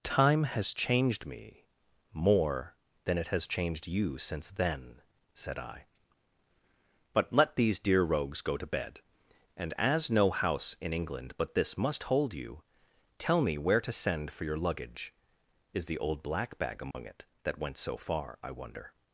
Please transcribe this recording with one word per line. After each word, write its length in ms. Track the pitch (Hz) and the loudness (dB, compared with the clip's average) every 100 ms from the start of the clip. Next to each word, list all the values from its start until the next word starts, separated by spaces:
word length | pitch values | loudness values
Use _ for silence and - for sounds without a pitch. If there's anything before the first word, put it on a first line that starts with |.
'Time 400 | - - 139 151 | 0 6 6 6
has 300 | 151 113 - | 2 0 -2
changed 520 | - - 123 131 104 | -2 2 4 4 0
me 400 | - 123 107 - _ _ _ _ _ | -6 -10 -14 -20 _ _ _ _ _
more 640 | - 87 101 78 65 67 _ _ _ | 2 6 6 4 -2 -6 _ _ _
than 120 | - 87 | -2 -2
it 100 | 82 | 0
has 200 | 92 - | -2 -2
changed 400 | - 87 80 - | -2 -2 -4 -4
you 300 | 92 95 67 | -2 -2 -2
since 340 | - 78 - | -4 -4 -8
then,' 500 | - 90 71 62 58 _ _ _ | -2 -2 -2 -10 -20 _ _ _
said 260 | - - 65 | -10 -8 -8
I. 260 | 60 - - _ _ _ _ _ _ _ _ _ _ _ _ | -10 -14 -20 _ _ _ _ _ _ _ _ _ _ _ _
'But 180 | 107 - | 0 2
let 240 | 120 151 | 2 4
these 240 | - 113 98 | 2 2 2
dear 240 | 101 92 | 2 4
rogues 380 | 85 78 69 73 | 4 0 0 -4
go 160 | - 71 | -4 -4
to 80 | |
bed; 360 | - 67 58 - _ _ _ _ _ | -4 -6 -6 -14 _ _ _ _ _
and 180 | - 85 - | -8 -8 -2
as 340 | 117 160 - | 0 0 2
no 200 | 110 98 | 4 6
house 440 | - 90 71 - - | 4 0 2 0 -2
in 140 | 87 | -4
England 400 | 82 80 67 65 - | -2 -2 -6 -8 -4
but 160 | 82 | 0
this 220 | - 82 - | 2 2 0
must 280 | 127 147 | 0 -2
hold 300 | - 135 139 | 2 2 2
you, 280 | 82 58 71 _ _ _ _ _ _ | -4 -10 -12 _ _ _ _ _ _
tell 240 | - 170 | 2 4
me 160 | 117 73 | 4 2
where 220 | 80 110 | 4 4
to 100 | - | 4
send 400 | - 101 80 73 | 0 0 0 -4
for 140 | - 78 | -6 -4
your 120 | 76 | 0
luggage 560 | 85 78 62 58 - _ _ _ _ _ _ | 0 -2 -8 -10 -14 _ _ _ _ _ _
(is 120 | 95 80 | -6 -2
the 120 | 78 | -2
old 240 | 73 76 | -2 -2
black 360 | 71 82 120 - | -2 -4 -4 -4
bag 240 | 62 - | -4 -4
among 240 | 67 - 57 | -8 -8 -12
it, 200 | - - _ | -16 -20 _
that 140 | - 69 | -6 -4
went 200 | 76 78 | -4 -2
so 200 | - 60 | -4 -4
far, 400 | - 80 67 53 | -2 -2 -4 -10
I 100 | 67 | -10
wonder!) 420 | 64 62 58 - _ _ | -10 -10 -12 -16 _ _